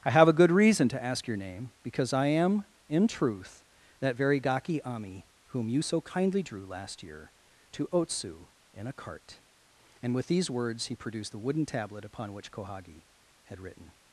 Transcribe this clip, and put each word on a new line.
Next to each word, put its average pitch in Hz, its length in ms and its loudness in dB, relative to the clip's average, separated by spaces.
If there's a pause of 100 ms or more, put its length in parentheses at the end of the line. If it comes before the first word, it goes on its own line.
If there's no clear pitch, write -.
I 139 60 2
have 156 180 10
a 160 60 6
good 170 180 8
reason 190 380 8
to 127 140 -4
ask 123 240 -4
your 110 100 -4
name, 98 340 -10 (120)
because 127 280 -2
I 135 140 2
am 180 400 2 (240)
in 170 180 4
truth 107 560 -4 (360)
that 135 160 -2
very 139 240 2
gaki 135 420 -2
ami 104 460 -10 (200)
whom 117 220 -4
you 135 140 0
so 165 180 -2
kindly 190 420 -2
drew 98 240 -12
last 95 360 -12
year 78 300 -18 (400)
to 147 200 -4
Otsu 92 540 -4 (260)
in 101 160 -12
a 135 60 -10
cart." - 460 -16 (600)
And 123 120 -2
with 127 140 -2
these 175 220 0
words 120 360 -4
he 120 100 -8
produced 107 380 -10
the 110 60 -12
wooden 143 260 -2
tablet 104 400 -8
upon 104 280 -10
which 101 200 -16
Kohagi 92 500 -14 (400)
had 95 160 -16
written. 90 320 -18 (220)